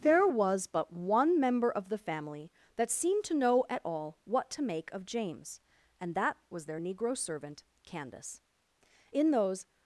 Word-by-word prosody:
There 335 +6 +7
was 195 - +3
but 165 0 -3
one 225 - +4
member 245 -3 +3
of 195 -5 -4
the 220 - -2
family 155 -4 -8 0.3
that 230 0 +1
seemed 365 - +2
to 340 - -3
know 255 -3 +5
at 250 - -3
all 155 -2 -6
what 255 +6 -1
to 305 - -6
make 165 - -3
of 195 -1 -9
James, 190 -8 -6 0.4
and 175 -2 -7
that 195 - +1
was 170 -3 -11
their 155 0 -7
negro 195 +9 -3
servant, 150 - -6 0.2
Candace. - - -11 0.7
In 300 +3 +4
those 195 -7 +1
200 Hz, 170 wpm, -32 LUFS, 165-255 Hz, 0.7 s, There